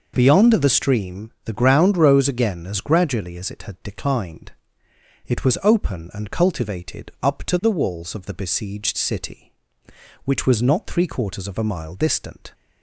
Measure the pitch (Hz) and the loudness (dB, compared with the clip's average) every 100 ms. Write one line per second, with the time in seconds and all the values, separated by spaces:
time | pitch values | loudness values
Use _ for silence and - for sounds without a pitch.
0 | _ - 123 165 233 214 135 - - 123 | _ 2 6 8 6 6 4 2 0 0
1 | 92 92 110 _ - 104 127 139 185 185 | -2 -10 -12 _ -10 2 4 4 4 6
2 | 151 139 135 123 113 87 87 101 - 165 | 6 6 2 0 -2 -2 -6 -6 2 2
3 | 165 113 87 87 - - - 98 - - | 2 -2 -4 -8 -10 -10 -12 -10 -12 -6
4 | 143 131 90 80 - - _ _ _ _ | -2 -2 -4 -10 -18 -20 _ _ _ _
5 | _ _ - 120 131 - - 233 - 85 | _ _ -6 0 0 2 2 2 2 -2
6 | 85 101 107 - 185 - 107 92 - 90 | -8 -10 -8 0 0 2 -4 -6 -10 -12
7 | - _ 135 - - 180 226 185 107 85 | -14 _ -4 -2 -4 0 0 0 -2 -4
8 | 85 104 - 92 92 - 101 104 - - | -8 -10 -10 -8 -6 -4 -6 -6 -6 -4
9 | - 104 - - _ _ _ _ - - | -4 -6 -8 -16 _ _ _ _ -20 -20
10 | - - - 131 - 110 123 180 - - | -20 -10 -4 0 2 2 2 0 0 -2
11 | 180 - 104 - 92 95 107 87 80 90 | -2 -2 -6 -6 -8 -4 -4 -4 -8 -2
12 | 156 - 82 - - _ _ _ | -2 -2 -8 -16 -20 _ _ _